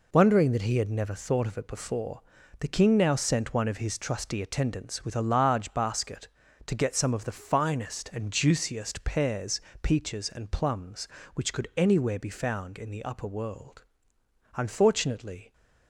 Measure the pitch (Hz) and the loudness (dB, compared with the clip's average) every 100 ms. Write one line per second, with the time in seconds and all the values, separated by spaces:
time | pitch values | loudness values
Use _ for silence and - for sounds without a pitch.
0 | _ 160 208 208 147 117 104 123 107 110 | _ 6 8 8 6 4 2 2 0 0
1 | 104 95 - 127 113 98 - 107 - 123 | -2 -6 0 0 0 -4 -10 -12 -6 -4
2 | 107 - _ _ - - 151 - 208 220 | -4 -10 _ _ -20 -8 -4 4 6 8
3 | 170 139 - 120 110 120 110 104 113 - | 6 2 2 0 2 0 0 -2 -4 -4
4 | - 117 - 110 95 - 131 98 - - | -6 -6 -4 -6 -4 -2 -2 -2 -10 -8
5 | 117 117 113 120 135 120 101 - 110 - | -4 -2 2 4 4 2 -2 -2 -2 -2
6 | - 107 - _ _ _ - 120 131 - | -8 -10 -18 _ _ _ -8 -2 0 2
7 | 135 113 110 - - 139 156 139 104 - | 0 0 -4 -12 0 2 2 -2 -4 -10
8 | - 120 104 - 143 160 - 113 107 - | -10 -8 -4 2 4 4 0 -6 -8 -6
9 | - 156 139 104 98 - - - - 156 | -2 0 0 -2 -6 -8 -8 -6 2 2
10 | - 107 98 - 110 - 151 107 90 107 | 0 -8 -8 -8 -6 -2 -2 -2 -8 -12
11 | - - - - - - 120 - 185 190 | -14 -14 -10 -6 -4 -6 -6 2 4 4
12 | 120 101 107 - 127 107 92 101 110 104 | 2 -2 -6 -4 -4 -4 -6 -12 -10 -8
13 | 120 123 107 104 110 95 - - _ _ | -10 -8 -8 -6 -6 -8 -16 -20 _ _
14 | _ _ _ _ _ - 120 - 208 214 | _ _ _ _ _ -6 -6 4 4 4
15 | 139 110 110 90 - _ _ _ | -4 -4 -10 -14 -18 _ _ _